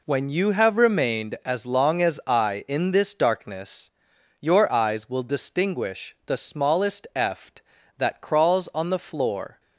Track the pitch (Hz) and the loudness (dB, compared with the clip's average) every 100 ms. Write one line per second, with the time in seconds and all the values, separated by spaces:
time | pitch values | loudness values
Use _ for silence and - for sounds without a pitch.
0 | - 135 139 156 202 196 220 214 233 196 | -2 -2 0 0 0 4 2 4 2 4
1 | 123 113 110 117 - 127 123 127 143 175 | 0 0 -4 -8 -4 -4 0 2 2 2
2 | 175 147 - 120 107 101 - 143 185 185 | 0 0 0 2 2 -2 -4 -2 2 2
3 | 202 - 127 110 - 95 98 - - _ | 0 0 0 0 -6 -12 -10 -12 -14 _
4 | _ _ _ _ 147 185 214 120 110 110 | _ _ _ _ 2 4 4 2 0 -2
5 | - 127 123 139 - - 196 151 104 95 | -4 -6 -4 -4 -2 -2 -2 -2 -6 -6
6 | - _ - 127 - 147 143 170 202 - | -14 _ -6 -4 -4 -2 0 2 0 -4
7 | - 135 110 98 - - _ _ _ _ | -8 -2 -2 -4 -16 -20 _ _ _ _
8 | 131 - - 151 170 185 175 151 170 180 | -4 -4 0 2 4 2 -2 -4 -2 -4
9 | - 151 123 98 - - _ | -6 -2 -2 -2 -8 -14 _